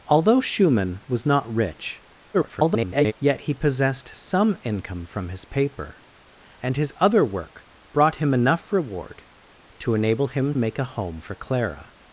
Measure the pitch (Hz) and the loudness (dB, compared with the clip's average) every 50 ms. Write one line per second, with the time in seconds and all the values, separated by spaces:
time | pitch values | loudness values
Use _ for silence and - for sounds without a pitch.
0 | - - 147 156 160 208 240 262 254 - - - 196 165 127 104 95 92 90 98 | 2 4 2 4 6 6 4 4 2 0 2 4 4 6 6 4 2 0 -4 -8
1 | - - 127 117 - 147 143 143 127 113 113 113 110 85 78 - - - - - | -6 -4 -4 -2 2 2 2 2 0 -2 0 0 0 0 -2 -10 -12 -12 -12 -12
2 | - - - - - - - 190 156 - - - 160 165 165 123 95 90 90 143 | -18 -20 -20 -20 -20 -2 -2 -2 0 0 0 0 0 2 2 0 -2 -2 0 2
3 | - 107 - - 139 143 135 - - - 139 - - 147 131 127 135 135 131 - | 2 2 0 0 0 0 0 0 -4 -6 -4 0 0 -2 0 2 0 0 -2 -4
4 | - - - - - - - 185 214 220 185 - - 120 107 98 - - 90 87 | -10 -12 -12 -10 -6 -2 0 2 2 2 0 -2 -4 -4 -4 -4 -6 -8 -10 -10
5 | 87 - - 107 92 87 92 92 - - - 139 139 139 - - 76 - - - | -10 -8 -8 -8 -6 -6 -8 -10 -12 -6 -2 -2 -2 -2 -4 -10 -12 -12 -14 -20
6 | - - - - - - - - - - - - - 127 127 139 151 143 - - | -20 -20 -20 -20 -20 -20 -20 -20 -20 -20 -16 -8 -6 -4 -2 -2 -2 -4 0 0
7 | 175 202 220 214 156 107 95 92 85 - - - - - - - _ - - 147 | 2 4 4 4 2 2 0 -6 -8 -8 -16 -20 -20 -20 -20 -20 _ -4 2 4
8 | 147 160 156 - 156 143 135 123 120 127 160 170 - - 208 190 156 117 95 87 | 4 4 2 0 0 2 2 4 4 2 2 0 -2 -2 -2 -2 -2 -2 -8 -10
9 | - - - - - - - - - - - - - - - - - 123 113 107 | -10 -12 -16 -20 -20 -20 -20 -20 -20 -20 -20 -20 -20 -20 -18 -6 -2 0 0 2
10 | 107 110 113 113 139 131 - 135 131 143 147 135 117 110 - - 135 120 - - | 2 2 2 0 0 -2 0 -2 -2 0 0 0 -2 -2 -2 -4 -6 -6 -6 -6
11 | 98 87 82 80 - - 98 - - - 131 123 120 92 73 73 - - - - | -6 -6 -8 -10 -12 -12 -14 -14 -6 -4 -2 0 0 -2 -4 -10 -16 -20 -20 -20
12 | - - | -20 -20